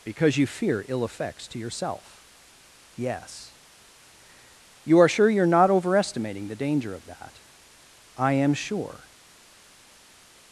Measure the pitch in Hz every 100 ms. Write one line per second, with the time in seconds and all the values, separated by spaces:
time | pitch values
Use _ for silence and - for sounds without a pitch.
0 | - - 160 127 135 - 220 110 110 131
1 | 113 - 131 - - 123 113 - 170 95
2 | - - - - - - - - - -
3 | 123 101 - - - - - - - -
4 | - - - - - - - - 143 165
5 | 170 - 214 208 175 170 190 196 180 190
6 | - - 110 98 101 110 139 147 113 90
7 | 87 85 82 - - - - - - -
8 | - - 135 139 139 143 - 208 113 -
9 | - - - - - - - - - -
10 | - - - - -